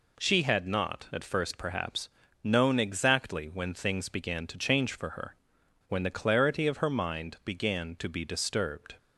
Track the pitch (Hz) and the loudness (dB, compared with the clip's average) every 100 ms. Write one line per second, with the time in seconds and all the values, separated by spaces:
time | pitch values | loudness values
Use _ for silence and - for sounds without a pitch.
0 | _ _ - 190 135 104 90 104 82 - | _ _ 2 4 4 2 2 0 0 -4
1 | - 95 - 98 85 - 90 90 85 - | -8 -8 -2 -2 -2 -4 -6 -4 -6 -8
2 | - _ _ _ 107 117 131 127 104 95 | -10 _ _ _ 2 4 6 4 0 2
3 | 131 131 - 82 78 92 90 90 101 95 | 4 4 2 -6 -6 -4 -4 -2 -2 -2
4 | - 95 90 85 82 - - 135 123 - | -4 -6 -4 -4 -6 -6 2 2 2 -4
5 | 80 - - _ _ _ _ _ _ 92 | -8 -8 -12 _ _ _ _ _ _ -2
6 | 92 - 110 110 139 151 151 135 151 131 | -2 0 2 4 4 2 -2 0 0 0
7 | 87 80 82 - - 92 110 92 82 82 | 0 -2 -8 -8 -8 0 0 0 -4 -6
8 | 90 82 80 85 - 113 85 73 - - | -6 -4 -4 -4 -2 0 -2 -4 -16 -20
9 | _ | _